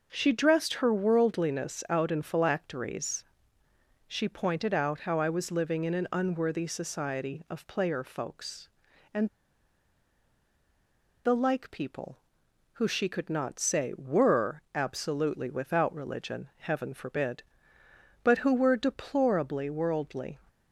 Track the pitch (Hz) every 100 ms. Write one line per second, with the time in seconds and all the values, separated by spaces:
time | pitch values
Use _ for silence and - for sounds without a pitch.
0 | _ - 285 226 294 320 - - 247 214
1 | 202 233 233 185 160 135 127 - - 170
2 | 160 156 - 165 165 147 - 135 113 -
3 | - - _ _ _ _ _ _ _ _
4 | _ - 214 - 190 165 220 185 143 151
5 | - 160 156 170 175 170 160 165 165 175
6 | 180 180 185 165 160 165 165 - 165 -
7 | 143 135 135 139 - 160 - - 180 139
8 | 131 - 123 - - - - _ _ _
9 | _ 208 214 _ _ _ _ _ _ _
10 | _ _ _ _ _ _ _ _ _ _
11 | _ _ 240 240 262 262 - - 135 -
12 | - 135 _ _ _ _ _ - 220 -
13 | 190 180 165 160 131 - - 165 127 -
14 | 131 165 254 135 107 151 _ 151 131 -
15 | - 143 151 139 127 131 135 170 151 151
16 | 139 127 - 120 131 _ - 151 131 131
17 | 127 151 131 123 _ _ _ _ - -
18 | - _ - 240 277 247 262 254 277 -
19 | - 277 262 185 135 143 143 151 165 156
20 | 143 135 - 143 _ _ _